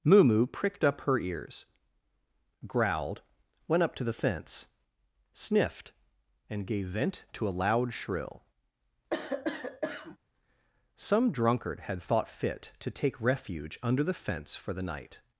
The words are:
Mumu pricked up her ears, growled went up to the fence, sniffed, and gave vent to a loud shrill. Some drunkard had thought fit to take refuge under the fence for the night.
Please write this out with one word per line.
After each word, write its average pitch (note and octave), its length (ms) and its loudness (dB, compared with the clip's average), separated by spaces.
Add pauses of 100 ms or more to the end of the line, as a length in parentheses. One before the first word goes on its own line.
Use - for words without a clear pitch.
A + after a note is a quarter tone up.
Mumu C3 480 8
pricked - 320 -2
up C#3+ 180 2
her C3 180 2
ears, E2+ 460 -6 (1000)
growled F#2 560 0 (460)
went F3 160 4
up E3 120 -2
to - 80 -4
the A#2 100 0
fence, - 520 -2 (640)
sniffed, - 640 -2 (560)
and G2+ 180 -4
gave G2+ 200 0
vent A2 440 -2
to - 160 -2
a F2+ 100 -2
loud A2+ 360 2
shrill. - 480 -6 (2500)
Some A3+ 340 2
drunkard A#2 500 2
had F#2 220 -6
thought A2+ 240 2
fit - 540 -6
to - 100 -4
take - 300 -4
refuge F#2+ 600 -2
under B2+ 200 2
the F3 120 -2
fence D#2 400 -6
for - 180 -8
the F#2 100 -4
night. D2+ 380 -8 (180)